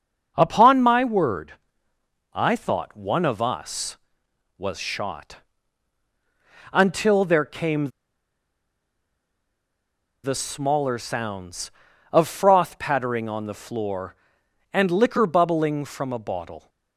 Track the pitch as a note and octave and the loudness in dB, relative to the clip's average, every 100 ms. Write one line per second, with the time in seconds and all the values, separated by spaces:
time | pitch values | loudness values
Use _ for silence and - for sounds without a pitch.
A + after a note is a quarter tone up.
0 | _ _ _ - E3 - A#3+ C4+ A#3+ A#3+ | _ _ _ 0 0 8 8 8 4 4
1 | B3+ G#3 C#3+ F2 - - _ _ _ _ | 2 0 0 -2 -8 -20 _ _ _ _
2 | _ _ _ - C3 - - F#2 C#2+ G#2+ | _ _ _ -2 0 0 -2 -4 -4 -10
3 | G2 C#3 E3 G#2 A#2 F2+ - - - - | -2 0 0 -2 -4 -4 -8 -10 -10 -12
4 | _ _ _ _ _ _ F#2+ F#2+ - - | _ _ _ _ _ _ -8 -6 -8 -6
5 | G2+ D2+ - - _ _ _ _ _ _ | -8 -10 -16 -20 _ _ _ _ _ _
6 | _ _ _ _ _ - - D#3 F#3+ - | _ _ _ _ _ -20 -2 2 2 2
7 | G#3+ G3+ F#3 E3 C#3+ - E3 D3+ C#3 _ | 2 2 4 2 0 -6 -4 -2 -4 _
8 | _ _ _ _ _ _ _ _ _ _ | _ _ _ _ _ _ _ _ _ _
9 | _ _ _ _ _ _ _ _ _ _ | _ _ _ _ _ _ _ _ _ _
10 | _ _ C3+ C3 - - C#3 D3 C3+ A#2+ | _ _ -6 -6 -6 -6 -2 0 -2 -6
11 | - A#2+ A2 G2 F2+ - - _ _ _ | -6 -6 -6 -8 -12 -14 -14 _ _ _
12 | _ D#3+ D#3+ - G3 F#3+ E3 - - C#3 | _ 2 2 2 6 6 4 -6 -4 -2
13 | B2 A#2+ A2+ G#2+ G#2+ G2+ - A#2 G#2 F#2+ | -2 -4 -4 -6 -8 -10 -8 -6 -4 -6
14 | F#2 _ _ _ _ _ _ F#3+ F#3+ F3 | -8 _ _ _ _ _ _ 0 0 2
15 | B3 B3 G#3 E3+ E3+ E3 D#3 D3 C#3 - | 0 2 2 2 2 0 -2 -4 -8 -8
16 | C3+ A#2+ G#2+ F#2 E2 D#2+ _ _ _ | -6 -6 -6 -8 -8 -18 _ _ _